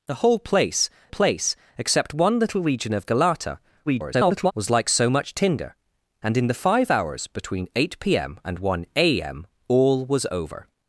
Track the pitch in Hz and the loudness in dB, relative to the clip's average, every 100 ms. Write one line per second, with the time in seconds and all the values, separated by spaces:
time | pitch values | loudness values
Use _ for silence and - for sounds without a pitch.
0 | - 135 240 233 - 196 104 - - _ | -8 0 2 2 2 0 2 -2 -4 _
1 | _ - 190 87 - - _ - - 156 | _ 0 0 2 -4 -6 _ -8 0 0
2 | - 147 180 233 226 196 165 127 110 104 | 0 2 2 2 0 0 0 0 -2 -4
3 | - 117 175 160 - 69 _ _ 151 127 | 0 0 2 0 -6 -10 _ _ -4 -2
4 | - 127 180 190 214 113 98 117 - - | 0 2 2 2 0 -2 0 0 2 2
5 | 120 135 - - 196 131 67 _ _ _ | 2 2 -2 -2 0 0 -6 _ _ _
6 | _ _ 107 117 123 123 185 233 262 123 | _ _ -2 0 0 0 0 2 2 0
7 | 82 64 - - - 95 92 117 151 - | 0 -8 -10 -10 -6 -6 -4 -2 -2 -2
8 | 202 131 69 85 95 87 95 90 85 - | -2 0 -2 -10 -8 -4 -2 -2 -2 0
9 | 170 107 76 67 85 _ - 127 135 135 | 2 0 -4 -10 -16 _ 0 2 4 2
10 | 131 139 - 90 78 - - _ | 0 -2 -2 -4 -6 -10 -16 _